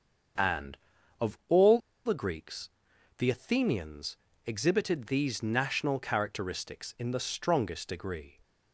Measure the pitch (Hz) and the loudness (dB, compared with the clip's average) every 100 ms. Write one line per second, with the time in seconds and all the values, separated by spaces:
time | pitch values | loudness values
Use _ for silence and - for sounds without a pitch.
0 | _ _ _ - 95 80 69 67 _ _ | _ _ _ 0 0 0 -6 -14 _ _
1 | _ _ 113 - _ 175 202 233 _ _ | _ _ -4 -4 _ 6 8 6 _ _
2 | - 185 98 80 - - - _ _ _ | -6 -2 -2 -4 -10 -14 -14 _ _ _
3 | _ - 123 120 - 247 240 107 78 73 | _ -2 -2 -2 -2 0 2 0 -4 -10
4 | 73 - _ _ - 107 139 196 196 160 | -12 -12 _ _ -8 0 2 2 0 -4
5 | 107 135 143 110 110 120 135 - 147 135 | 0 0 0 -2 0 0 0 -2 0 -2
6 | - 107 104 - 92 87 - - - - | 0 0 0 -4 -6 -6 -10 -12 -14 -8
7 | 120 123 - - - 165 98 82 - 87 | -4 -4 -6 -4 0 2 0 -6 -8 -8
8 | 98 85 71 - _ _ _ | -6 -8 -10 -20 _ _ _